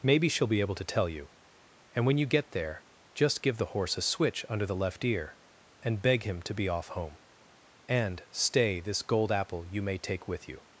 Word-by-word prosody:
Maybe 150 +5 +6
she'll 135 - +3
be 110 -2 +3
able 100 -1 -1
to - - -6
tell - - +1
you; 75 -3 -9 0.6
and 120 0 +2
when 135 +2 +5
you 150 - +3
get 145 +1 +2
there, 80 -1 -5 0.3
just 150 -1 +3
give 135 -4 +1
the - - -1
horse - - -1
a - - -4
switch - - +2
under 105 -1 -1
the 100 0 -3
left 95 +1 -3
ear, 105 -10 -1 0.5
and 115 -3 -1
beg 125 0 +4
him 95 -5 -5
to 105 - -5
be 105 -2 -1
off 85 -2 -3
home; 80 -4 -8 0.7
and, 110 -8 0
stay, 100 -7 +3
this 100 +3 -1
gold 110 -1 +1
apple 100 -4 -1
you 100 +4 -5
may 100 -1 -2
take - - -5
with - - -6
you." - - -13
105 Hz, 215 wpm, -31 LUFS, 90-120 Hz, 0.7 s, Maybe